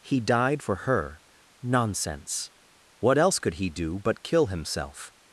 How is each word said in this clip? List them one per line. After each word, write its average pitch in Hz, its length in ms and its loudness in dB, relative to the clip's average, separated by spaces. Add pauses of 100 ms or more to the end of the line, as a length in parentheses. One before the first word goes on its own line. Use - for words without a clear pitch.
He 139 180 0
died 123 420 2
for 101 180 -2 (100)
her.' 80 340 -2 (400)
'Nonsense! 107 880 -2 (500)
What 131 180 6
else 180 200 4
could 90 160 -2
he 95 140 -2
do 82 300 -4
but 110 240 -2
kill 160 240 2
himself? 78 680 -8 (200)